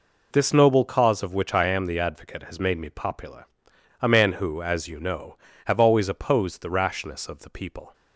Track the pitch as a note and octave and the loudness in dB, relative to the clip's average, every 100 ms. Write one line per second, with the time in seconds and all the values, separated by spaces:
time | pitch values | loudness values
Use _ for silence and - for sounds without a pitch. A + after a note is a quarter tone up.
0 | _ _ _ C#3+ C3+ D3 C#3+ C3 - - | _ _ _ 0 2 6 6 6 2 2
1 | A#2 G#2 F#2 F#2+ F#2+ G2 F2+ F#2+ F2+ E2+ | 4 2 -4 -4 0 0 2 0 -2 -2
2 | E2+ D#2 - - - F2 F#2 E2+ D#2 - | -4 -6 -16 -16 -14 -4 -4 -4 -8 -8
3 | G2 - - - - _ _ _ _ _ | -8 -8 -16 -20 -20 _ _ _ _ _
4 | A#2+ A2+ G#2 F2 F#2 D2+ E2+ E2+ E2 D2+ | 4 4 4 0 -6 -6 -4 -4 -6 -8
5 | F2 A#2 - - _ _ - G2+ A2+ A2+ | -6 -6 -10 -20 _ _ -4 4 4 4
6 | F#2+ - - C3+ F#2 - F2 F#2 F#2+ - | 0 -6 0 0 0 -6 -4 -2 -2 -4
7 | D2+ D2 - D2+ - - F#2 - - _ | -12 -12 -12 -14 -16 -14 -12 -14 -20 _
8 | _ | _